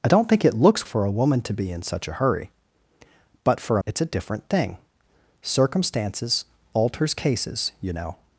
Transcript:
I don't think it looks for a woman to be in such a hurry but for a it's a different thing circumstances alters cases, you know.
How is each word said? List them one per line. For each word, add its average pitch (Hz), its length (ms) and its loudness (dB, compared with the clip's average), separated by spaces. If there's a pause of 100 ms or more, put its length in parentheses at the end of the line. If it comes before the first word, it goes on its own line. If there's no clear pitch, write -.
I - 40 2
don't 220 200 2
think 220 160 2
it 139 100 4
looks 147 340 4
for 104 220 -2
a 101 60 0
woman 127 320 2
to - 100 -6
be 95 180 -4
in 85 120 -8
such - 260 -6
a 78 40 -10
hurry 120 380 0 (920)
but 127 160 4
for 107 180 2
a 95 80 2
it's - 140 -6
a 165 40 2
different 107 440 -4
thing 104 280 0 (640)
circumstances 120 1040 0 (300)
alters 120 400 0
cases, - 680 -4
you 92 120 -4
know. 82 240 -8 (220)